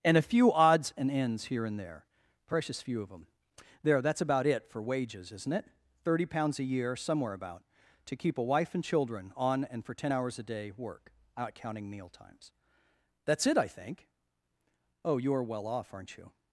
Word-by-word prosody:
and 165 -1 +8
a - - +8
few 235 +7 +7
odds 160 -2 +7
and 135 0 0
ends 125 -6 -1
here 120 -3 -2
and 105 -2 -5
there 85 -6 -13 0.4
precious 155 -4 -2
few 120 -4 -4
of 100 - -9
them! 90 -4 -19 0.5
There! 150 -3 +5
that's 155 +2 +1
about 135 -2 +2
it 145 -1 +2
for 110 - -9
wages, 115 -6 -4
isn't 100 -3 -5
it? - - -2 0.4
Thirty 165 +1 +2
pounds 150 -4 -1
a 135 - -1
year, 125 -1 -1
somewhere 145 -6 -1
about, 95 - -11 0.4
to 135 - -7
keep 160 +1 -1
a 125 - 0
wife 145 +8 +1
and 175 - -1
children 115 - -1
on 130 +1 +1
and 120 -5 -9
for - - -8
ten 145 -2 -2
hours 125 -2 -2
a - - -8
day 105 -2 -7
work, 95 - -12 0.2
not - - -5
counting 110 -2 -9
meal 100 -3 -13
times - - -22 0.7
that's - - +3
it, - - +5
I - - +2
think. - - -13 1.0
Oh, - - +2
you 135 +2 +1
are 130 - 0
well 110 -3 -6
off! 120 0 -5
aren't 95 -2 -13
you?" - - -20
130 Hz, 205 wpm, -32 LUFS, 110-150 Hz, 1.0 s, and